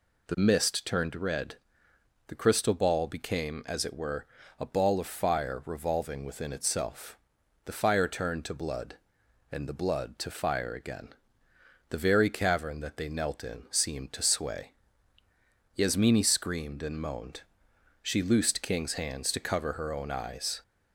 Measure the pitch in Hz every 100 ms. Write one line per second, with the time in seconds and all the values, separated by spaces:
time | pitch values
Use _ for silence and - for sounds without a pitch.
0 | _ _ - 87 104 98 - - - 92
1 | 82 82 95 78 - - _ _ _ _
2 | _ _ - - 117 107 - 90 92 80
3 | 80 - - 90 76 80 - 82 - 73
4 | 78 73 - - - _ - 98 98 98
5 | 85 - 90 80 67 65 69 80 80 82
6 | 78 69 69 - 76 67 - - 64 -
7 | - - _ _ _ _ - - 110 104
8 | 90 - 90 82 - 80 80 64 - -
9 | _ _ _ _ _ 78 71 71 90 73
10 | 62 - - - 85 65 62 60 - 62
11 | - - _ _ _ _ - _ _ 85
12 | 95 101 107 - 98 85 76 76 76 -
13 | 78 80 76 - 60 58 55 - - 71
14 | 69 - - - 76 50 - _ _ _
15 | _ _ _ _ _ _ _ - 95 87
16 | 113 113 104 - 92 87 73 71 76 78
17 | 78 62 - - - _ _ _ _ _
18 | - 104 90 117 - - - 90 80 -
19 | 78 67 - - - 90 76 - 78 73
20 | 71 65 58 71 - - _ _ _